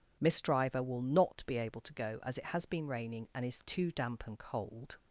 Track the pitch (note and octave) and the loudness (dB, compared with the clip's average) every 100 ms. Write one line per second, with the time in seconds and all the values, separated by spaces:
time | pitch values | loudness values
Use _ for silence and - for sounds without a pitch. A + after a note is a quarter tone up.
0 | _ _ D#3 - - C3 C3 C3 B2+ B2 | _ _ 6 6 4 4 4 0 -2 -2
1 | B2+ D#3+ F3+ - - A#2+ A2+ A#2 - D3+ | 4 6 6 2 -4 -2 -2 -6 -10 -6
2 | A2 A2+ - B2 - F3 - E3+ D3+ A#2+ | -6 -4 -4 -4 -4 -4 -2 -2 -2 -4
3 | A#2 A2+ A2+ C3 B2 - - - F3 E3 | -4 -6 -6 -4 -2 0 -2 0 0 0
4 | A#2+ A#2 - G#2+ - A#2+ G2 A2+ C3 - | -2 -4 -8 -10 -6 -4 -4 -10 -12 -14
5 | _ | _